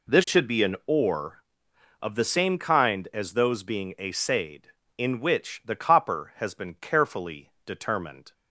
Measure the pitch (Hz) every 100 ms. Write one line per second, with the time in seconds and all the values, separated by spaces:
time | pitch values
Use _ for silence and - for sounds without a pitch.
0 | - 147 185 180 120 113 101 92 - 151
1 | 107 80 76 - _ _ _ _ _ _
2 | 107 107 113 175 185 185 - 156 123 98
3 | 92 110 92 107 123 117 92 107 95 92
4 | 95 - - 123 78 73 - _ _ -
5 | 123 123 151 151 - - - 107 - 160
6 | - 82 73 - 110 - 90 82 - 156
7 | 143 104 87 76 - _ - 95 - 104
8 | 80 67 - _ _